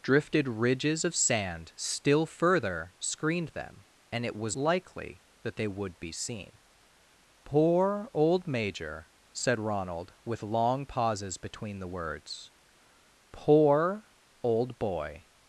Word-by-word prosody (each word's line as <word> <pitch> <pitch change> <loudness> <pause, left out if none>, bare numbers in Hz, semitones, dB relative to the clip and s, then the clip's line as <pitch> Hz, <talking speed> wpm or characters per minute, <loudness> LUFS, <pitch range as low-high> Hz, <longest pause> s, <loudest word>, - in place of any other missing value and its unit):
Drifted 145 +2 +3
ridges 130 +8 +1
of 175 -1 -1
sand 90 - +2
still 145 +3 +2
further 125 - +1
screened 160 0 -1
them, - - -12 0.3
and 120 +1 -3
it - - -4
was 110 +1 -4
likely 165 +7 -2 0.2
that - - -6
they 110 - -2
would 100 -3 -7
be 85 - -10
seen. - - -6 0.9
"Poor 180 +8 +3
old 170 +4 +3
Major," 110 - -4 0.2
said 125 -4 +1
Ronald, 95 -4 -5
with 115 -2 -6
long 115 +5 +1
pauses 105 -8 -2
between 105 0 -10
the 95 - -9
words; 90 -2 -8 0.8
"poor 155 +7 +5 0.4
old 120 +1 +1
boy!" - - -5
120 Hz, 120 wpm, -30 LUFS, 105-155 Hz, 0.9 s, poor